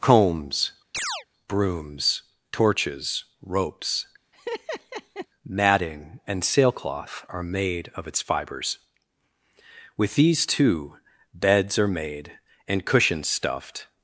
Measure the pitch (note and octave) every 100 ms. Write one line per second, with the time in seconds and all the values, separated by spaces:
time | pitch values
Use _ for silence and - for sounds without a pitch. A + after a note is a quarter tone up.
0 | - A#2+ F#2+ E2 C#2+ - - _ _ -
1 | - - - _ - G2+ G2 E2+ D2 C#2+
2 | - - _ _ _ - A2 G2 D#2 C#2
3 | - - - _ F#2+ F#2 E2+ - - -
4 | - _ _ _ - A#4 - C5+ _ A#4+
5 | _ F4+ - _ - G2 G2+ G2 E2+ D2+
6 | D2+ G2+ - F#2+ - - C3 - D2 C#2+
7 | - - - F2 F2 F#2+ F#2+ F2 E2 -
8 | D#2+ - - D#2 D2+ C2+ - - _ _
9 | _ _ _ _ _ _ - - - -
10 | G#2 - D#3+ D#3+ - - C#3 E2 C#2+ -
11 | _ _ _ F2 G2 G2+ G2 A2 G#2 F2
12 | D#2 D2 D2 - _ _ - G2 - B2
13 | - D#2+ C#2+ - C#2+ C2 - - - _